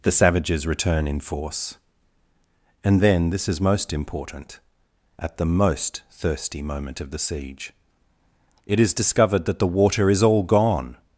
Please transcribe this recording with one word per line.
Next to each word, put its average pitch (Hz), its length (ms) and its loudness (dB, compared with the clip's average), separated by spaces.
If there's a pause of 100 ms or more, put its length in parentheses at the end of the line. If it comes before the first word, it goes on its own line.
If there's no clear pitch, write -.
The 98 80 2
savages 85 540 2
return 80 420 -2
in 73 120 -4
force, - 580 -10 (1040)
and 98 180 4
then 90 280 4
this 92 180 -4
is 82 140 -4
most 95 320 0
important 73 640 -10 (600)
at - 200 -10
the 85 60 0
most 87 640 0
thirsty 76 540 -6
moment 71 380 -8
of 69 100 -10
the 76 80 -10
siege 67 540 -10 (920)
it 101 140 0
is 110 140 4
discovered 101 540 2
that 95 120 -4
the 101 80 2
water 98 420 2
is 98 140 4
all 107 220 4
gone! 90 540 0 (180)